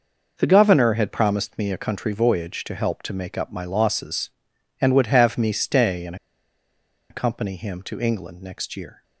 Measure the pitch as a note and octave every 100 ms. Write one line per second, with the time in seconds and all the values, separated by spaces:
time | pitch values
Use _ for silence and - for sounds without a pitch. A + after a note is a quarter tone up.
0 | _ _ _ _ C#3+ F#3+ G#3 D#3 A#2+ A2
1 | G#2 - G#2 G2+ - - G#2 F#2+ - G2+
2 | A2 G2+ A#2+ F#2+ E2+ - - F2+ G#2 -
3 | - F#2+ F2+ - E2 G2+ F2+ G2 A2 -
4 | D2+ - - _ _ _ _ _ C3+ C3
5 | A2 B2+ A#2 - A2 G#2+ - C3+ A2 F2+
6 | F2 F2 _ _ _ _ _ _ _ _
7 | _ - A#2+ - G2+ F#2 G#2+ F2+ - G#2+
8 | A#2 G#2+ F2+ F2 F#2+ F2+ - G2 D#2+ -
9 | _ _